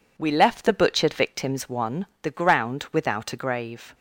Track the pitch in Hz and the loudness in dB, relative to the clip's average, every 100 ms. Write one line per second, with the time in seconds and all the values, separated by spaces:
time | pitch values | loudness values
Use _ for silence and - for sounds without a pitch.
0 | _ - 156 147 220 - - 196 180 - | _ -6 -2 4 4 4 0 4 2 4
1 | 156 - - - 135 135 - 123 113 143 | 0 2 -2 0 -4 -4 -6 -4 -4 -4
2 | 190 _ 160 - 175 151 113 135 - 160 | -8 _ -10 0 2 2 0 -8 -4 -2
3 | 143 107 - 120 131 123 117 117 - - | -2 -6 -8 -6 -4 -4 -6 -14 -18 -20